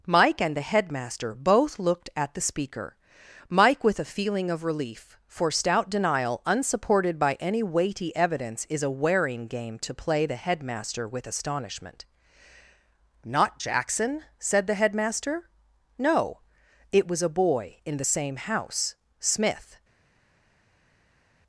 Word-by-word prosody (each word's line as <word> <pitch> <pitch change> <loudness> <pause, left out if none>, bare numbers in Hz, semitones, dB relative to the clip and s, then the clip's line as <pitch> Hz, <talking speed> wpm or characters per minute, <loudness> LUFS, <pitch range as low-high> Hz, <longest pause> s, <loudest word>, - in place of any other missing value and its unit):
Mike 180 - +6
and 160 -4 0
the - - -1
headmaster 135 - -2
both 210 - +4
looked 175 -3 -1
at 145 -1 -2
the 185 - -8
speaker. 150 -5 -3 0.5
Mike 205 +10 +6
with 210 -4 +3
a 170 - -3
feeling 200 +1 -2
of 165 -1 -3
relief 145 -9 -6
for 165 -3 -1
Stout 190 +7 +2
Denial, 135 - +1
unsupported 200 - +2
by 140 -3 +2
any 195 +7 -1
weighty 180 -2 -1
evidence, 140 -10 -1
is 155 -1 -4
a 145 - 0
wearing 135 -4 0
game 115 -1 -8
to 135 - -6
play 155 +3 0
the 125 -5 -5
headmaster 120 -8 -4
with 125 +2 -8
astonishment. 145 -1 -6 1.2
"Not - - +2
Jackson?" 225 - -1
said 200 -1 +2
the 215 - +1
headmaster. 220 - 0 0.5
"No. 310 +6 +1 0.5
It 195 -2 +5
was 175 -1 0
a 175 - +1
boy 180 +2 0
in 155 -2 -4
the 135 - -3
same 140 -2 +1
house. 215 +11 -2 0.2
Smith." - - 0
170 Hz, 135 wpm, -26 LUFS, 135-200 Hz, 1.2 s, Mike